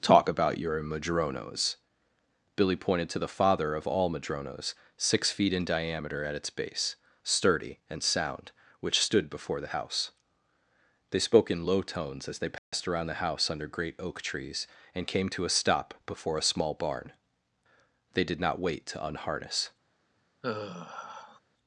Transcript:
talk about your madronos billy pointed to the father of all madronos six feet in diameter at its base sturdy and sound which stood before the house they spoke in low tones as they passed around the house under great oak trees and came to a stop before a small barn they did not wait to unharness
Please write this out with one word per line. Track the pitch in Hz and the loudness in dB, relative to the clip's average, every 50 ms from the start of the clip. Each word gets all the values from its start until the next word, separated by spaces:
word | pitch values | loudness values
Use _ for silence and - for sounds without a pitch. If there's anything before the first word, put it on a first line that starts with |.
talk | - - 90 85 - | 10 10 10 10 10
about | - 82 78 82 76 - | 6 2 2 2 2 2
your | - 85 82 78 78 | 0 -2 -2 -2 -2
madronos | 76 76 78 78 73 85 85 85 80 73 65 62 52 - - - - - - _ _ _ _ _ _ _ _ _ _ _ _ _ _ _ _ | -2 -2 -4 -4 -2 0 2 2 2 0 -2 -6 -8 -8 -4 -2 -2 -2 -2 _ _ _ _ _ _ _ _ _ _ _ _ _ _ _ _
billy | - 101 92 92 | 2 4 4 4
pointed | 85 - - 92 87 85 82 | 0 2 0 2 2 0 -2
to | - 90 | -2 -4
the | 82 | -4
father | 80 - - 98 98 95 85 78 76 76 | -4 0 4 4 4 6 4 2 -2 -2
of | 78 - | -2 -2
all | - 71 95 92 87 | -2 0 0 0 0
madronos | 80 71 - - 78 71 71 65 62 - - - - - - _ _ | -2 -4 -4 -6 -6 -6 -6 -8 -10 -8 -8 -8 -8 -10 -20 _ _
six | - - - - - - - | -4 0 2 2 2 2 0
feet | - - 104 95 90 | 0 2 2 2 4
in | 90 90 | 2 0
diameter | 87 85 82 82 82 82 80 73 76 76 73 73 | 0 0 0 0 -2 -4 -4 -6 -6 -6 -4 -4
at | 73 73 | -4 -4
its | 73 - - | -6 -6 -8
base | _ - - - - - - - - _ _ _ _ _ | _ -6 -6 -6 -4 -4 -4 -4 -6 _ _ _ _ _
sturdy | _ - - - - 101 82 76 52 62 - _ _ | _ -2 -2 4 4 4 4 4 0 -8 -12 _ _
and | _ 80 76 | _ -8 -2
sound | - - - 90 80 71 65 - - - _ _ - - - _ | 0 0 2 2 0 -2 -4 -8 -12 -20 _ _ -20 -20 -14 _
which | - 87 - - | -2 0 2 2
stood | - - - 104 82 73 | 2 6 4 4 4 4
before | - 78 - - 80 71 | -10 -10 -4 -4 -4 -4
the | 71 - - | -4 -4 -4
house | 76 57 - - - - - _ _ _ _ _ _ _ _ _ _ _ _ _ _ _ _ _ _ _ _ | -4 -4 -2 -4 -4 -4 -6 _ _ _ _ _ _ _ _ _ _ _ _ _ _ _ _ _ _ _ _
they | - 95 | 0 0
spoke | - - - 110 98 - | 2 8 8 8 8 8
in | 98 85 85 | -2 -2 2
low | 85 95 98 | 2 2 2
tones | 90 - - 87 80 71 67 67 - - | 0 -2 -4 -4 -4 -4 -6 -8 -8 -10
as | 73 | -6
they | - - 80 | -6 -6 -6
passed | - - _ _ - - - | -6 -10 _ _ -8 -6 -2
around | 90 87 82 82 | -2 -2 -2 -2
the | 80 76 - 90 | -2 -4 -2 -2
house | 82 78 - - - | -2 0 0 -2 -2
under | 82 73 76 | -2 -6 -6
great | 73 - - 85 82 - - | -6 -4 -4 -6 -6 -6 -6
oak | 92 87 - - | -8 -6 -6 -6
trees | - - - 71 65 67 69 - - - - - - - _ | -8 -6 -6 -6 -8 -6 -8 -8 -8 -8 -14 -20 -20 -10 _
and | 90 85 | -6 -6
came | - - 98 95 98 | -2 0 0 0 0
to | - - 90 | -2 -2 -2
a | 82 | 0
stop | - - - 101 87 71 - - - - _ | 0 2 4 4 4 2 2 -6 -16 -14 _
before | - 82 - - - 78 | -10 -10 -6 -4 -2 -2
a | 78 - | 2 0
small | - - 85 80 76 73 | 0 2 2 0 -2 -2
barn | - - 78 69 62 64 - - _ _ _ _ _ _ _ _ _ _ _ _ _ _ _ _ _ _ _ - | -2 -2 -2 -2 -4 -8 -12 -18 _ _ _ _ _ _ _ _ _ _ _ _ _ _ _ _ _ _ _ 0
they | 95 90 | 0 2
did | 80 85 78 | 2 0 0
not | 87 82 69 - | 0 0 0 2
wait | 87 90 76 - _ | 0 -2 -2 -2 _
to | - - - - | -10 -8 -6 -6
unharness | 78 76 - - - 76 69 - - - - - - _ _ _ _ _ _ _ _ _ _ _ _ _ _ - 127 110 107 104 101 90 87 82 - - - - - - - - - - - _ _ _ _ _ | -6 -6 -6 -4 -4 -4 -4 -6 -4 -4 -4 -4 -4 _ _ _ _ _ _ _ _ _ _ _ _ _ _ -6 -6 -4 -4 -6 -8 -10 -12 -12 -12 -12 -14 -12 -12 -14 -16 -16 -18 -20 -20 _ _ _ _ _